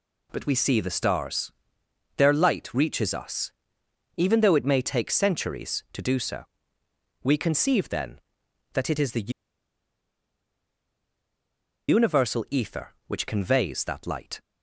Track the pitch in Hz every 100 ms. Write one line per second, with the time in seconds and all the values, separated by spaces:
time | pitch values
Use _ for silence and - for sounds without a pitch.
0 | _ _ _ 113 147 131 - 117 90 -
1 | 107 87 69 - - _ _ _ _ _
2 | _ - 143 147 170 98 - 123 151 -
3 | 104 69 - - - _ _ _ _ _
4 | _ - 185 226 208 156 127 135 127 131
5 | 110 - 202 175 - 65 57 - _ -
6 | 95 131 - 57 - _ _ _ _ _
7 | _ _ 127 147 170 156 - 247 - 80
8 | 64 60 _ _ _ _ _ - 131 151
9 | 139 120 101 - _ _ _ _ _ _
10 | _ _ _ _ _ _ _ _ _ _
11 | _ _ _ _ _ _ _ _ - 202
12 | 220 147 120 120 - 139 107 - - _
13 | _ 98 - 104 95 131 90 65 - 71
14 | 85 69 - - _ _